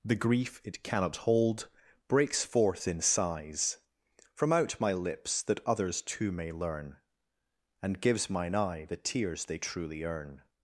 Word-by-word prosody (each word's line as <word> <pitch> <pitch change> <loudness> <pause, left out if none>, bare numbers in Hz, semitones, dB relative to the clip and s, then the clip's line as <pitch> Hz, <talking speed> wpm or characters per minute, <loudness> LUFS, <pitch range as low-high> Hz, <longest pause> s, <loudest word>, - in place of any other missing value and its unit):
The 120 - +2
grief 120 +3 +1
it - - -11
cannot - - -1
hold 115 -1 +3 0.4
breaks 140 +1 +4
forth 105 -7 +2
in 85 -3 -2
sighs, 80 -6 +2 0.6
From 150 +1 +1
out 165 0 +3
my 105 -4 +2
lips 90 -1 -1
that - - -1
others 100 -6 +1
too 105 -3 -3
may 85 -2 -6
learn, 75 -4 -6 0.9
And 95 0 -3
gives 120 -6 +3
mine 90 -1 -2
eye 90 -7 -1
the - - -6
tears - - -2
they - - -6
truly 80 -3 -5
earn. 75 -5 -7
95 Hz, 150 wpm, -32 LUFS, 80-115 Hz, 0.9 s, breaks